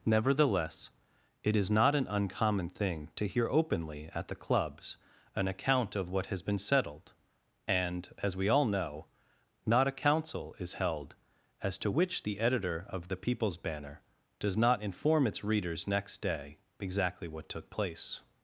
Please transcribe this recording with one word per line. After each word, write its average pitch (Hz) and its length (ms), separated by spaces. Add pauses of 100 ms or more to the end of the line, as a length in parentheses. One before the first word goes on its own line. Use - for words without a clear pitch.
Nevertheless, 110 840 (540)
it 110 120
is 98 140
not 110 240
an 143 140
uncommon 101 640
thing 82 460
to 107 120
hear 117 200
openly 82 680
at 85 140
the 92 60
clubs 82 640 (380)
an 98 120
account 120 480
of 92 140
what 92 180
has 92 140
been 101 160
settled; 98 560 (540)
and, 90 420 (100)
as 92 180
we 95 120
all 139 160
know, 82 420 (600)
not 123 220
a 135 40
council 147 680
is 90 160
held 78 420 (480)
as 98 160
to 107 100
which 156 380
the 104 160
editor 95 480
of 87 180
The 92 100
People's 110 400
Banner 73 460 (380)
does 101 160
not 117 260
inform 139 460
its - 160
readers 90 420
next 98 340
day 76 380 (220)
exactly 92 480
what 78 200
took - 220
place. - 500 (220)